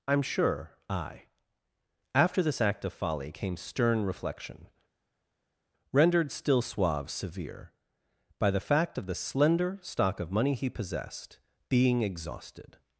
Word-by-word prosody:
I'm 140 0 +3
sure - - -1
I" - - -5 0.9
"After 180 +1 +5
this 155 -5 -1
act 105 -3 +1
of 95 - -4
folly 75 -3 -4
came 90 +4 -5
stern 115 +4 +1
reflection, 95 -3 -7 1.2
rendered 165 0 +5
still 135 -4 +2
suave 80 -9 -1
severe 90 -4 -7 0.6
by 100 - +3
the 100 - +1
fact 150 - +1
of - - -4
the 90 - -4
slender 170 +7 +2
stock 95 - -1
of 90 +1 -5
money 125 +8 +2
he 130 +1 -2
possessed 110 -7 -7 0.3
being 125 -1 +4
exhausted. 85 -7 -7
115 Hz, 130 wpm, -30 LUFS, 95-145 Hz, 1.2 s, After